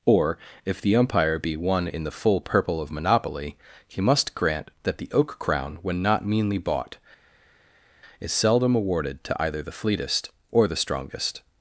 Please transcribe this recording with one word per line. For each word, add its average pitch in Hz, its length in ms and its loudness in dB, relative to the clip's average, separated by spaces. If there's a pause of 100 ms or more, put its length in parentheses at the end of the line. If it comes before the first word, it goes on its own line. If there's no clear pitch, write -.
Or, 87 340 6 (260)
if 98 160 -4
the 101 140 4
umpire 92 420 4
be 80 180 -2
one 87 320 0
in 82 200 -4
the - 60 -4
full 101 300 2
purple 87 400 0
of 73 100 -8
monopoly, 76 640 -2 (300)
he - 140 -8
must 131 340 0
grant 78 360 -2 (120)
that - 160 -2
the 135 120 -8
oak 151 280 0
crown, 73 440 -4
when 90 180 -2
not 101 240 0
meanly 104 340 0
bought, 76 380 -4 (1200)
is 87 120 -8
seldom 123 420 2
awarded 82 500 -2
to - 160 -4
either 76 220 -4
the 76 80 -10
fleetest - 580 -4 (220)
or 113 160 4
the 80 100 -4
strongest. - 640 -6 (200)